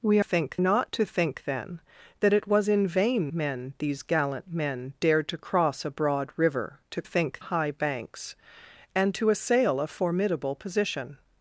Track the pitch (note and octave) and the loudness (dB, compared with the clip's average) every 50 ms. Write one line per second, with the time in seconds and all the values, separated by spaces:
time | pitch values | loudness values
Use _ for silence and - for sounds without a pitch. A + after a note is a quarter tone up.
0 | - G#3+ G#3 G#3 G3+ - - E3+ D#3 - - - F3+ F#3 G3 A#3 - _ - - | 2 4 4 4 4 2 2 0 0 0 -2 0 2 2 2 2 0 _ -2 -4
1 | G#3+ - - - E3+ D3+ - - - - C3+ B2 - - F3 E3 _ _ - - | -4 -2 0 -2 -2 -2 -2 -6 -6 -4 -4 -4 -6 -8 -12 -14 _ _ -20 -20
2 | - - _ _ - G#3 G3+ G#3 - G3+ G#3 G#3 G3+ G#3 G#3 G3+ G3 F#3 E3 F#3 | -20 -20 _ _ 4 4 4 4 2 2 2 2 4 4 2 2 2 2 2 0
3 | G3 A#3+ B3+ A#3 D#3+ C#3 E3 E3+ D3+ C#3+ C3+ B2 B2 C3+ C#3 _ D#3 D3 C#3 C3+ | 0 2 2 0 0 0 -2 -2 -2 -2 -4 -4 -8 -10 -6 _ -4 -4 -4 -4
4 | - - E3 D#3+ C#3+ C#3 C#3 B2+ - F#3 E3 E3+ D3+ C#3+ C3+ B2 B2 C3+ - _ | -2 0 0 2 2 0 -2 -6 -8 -8 -6 -4 -2 -2 -4 -6 -8 -10 -6 _
5 | - D#3+ D#3 D#3 D3 - - D3+ - - - F3+ E3 D3+ C3+ - - D3+ C3+ - | 2 4 4 4 2 -2 -8 -10 -8 -2 2 2 2 2 0 -4 -10 -10 -4 0
6 | D#3 D3 C#3+ C#3 C#3 C3+ - - E3 D#3+ C#3 C3 G#2 - - _ _ _ - F3+ | 0 0 0 0 -2 -6 0 2 2 2 2 0 -4 -4 -10 _ _ _ -8 -8
7 | - - - F3 E3 - - - - - F3+ E3 D#3 D3 D3 _ D3+ D3 C#3 A#2+ | -8 -2 0 0 0 0 -4 -10 -8 -4 -2 -2 -2 -2 -2 _ -2 -2 -2 -4
8 | - - - - - - - _ _ - - - - - - - - _ _ F#3+ | -8 -12 -14 -16 -16 -16 -16 _ _ -20 -20 -20 -20 -20 -20 -20 -20 _ _ 0
9 | F#3+ G3+ F#3 - A3+ G#3+ G#3 - - - A#3+ B3 B3+ F#3 C3+ C3 D3 D#3 - - | 2 2 0 2 2 2 2 2 2 2 2 4 4 2 2 0 -2 -6 -2 -2
10 | F#3+ F3 E3+ F3+ G3+ G3+ F3 C#3 D3+ C3+ C3+ _ - G3 F3 G#3 G#3 - - D3 | 0 0 2 0 0 0 -2 -2 -2 -6 -6 _ -10 -4 -2 -2 -2 -2 -4 -8
11 | B2 B2 C#3+ _ _ _ _ _ | -8 -10 -14 _ _ _ _ _